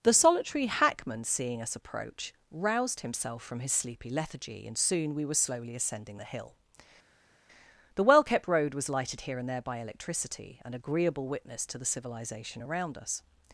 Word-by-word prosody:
The 230 0 +7
solitary 320 -1 +7
hackman, 225 - +2
seeing 120 -1 0
us 115 - -4
approach, - - -9 0.2
roused 220 +9 0
himself 120 0 -5
from 120 -1 -9
his 135 +2 -3
sleepy 120 -1 0
lethargy 130 -6 -6
and 120 -1 -11
soon 155 - +3
we 150 0 -3
were 150 +1 -3
slowly 120 -4 +2
ascending 105 -4 -3
the 105 +1 -13
hill. - - -11 1.4
The 195 - +3
well 295 +4 +10
kept 235 -7 0
road 150 -5 +3
was 140 -1 -2
lighted 130 -3 -3
here 135 -4 -6
and 125 +1 -6
there 125 -1 -3
by 125 -2 -7
electricity, 125 +5 -6
an 125 - -11
agreeable 145 +2 -1
witness 130 -4 -5
to - - -9
the 130 - -11
civilization 115 -1 -4
around 165 +1 -4
us. - - -4
130 Hz, 175 wpm, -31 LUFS, 120-165 Hz, 1.4 s, well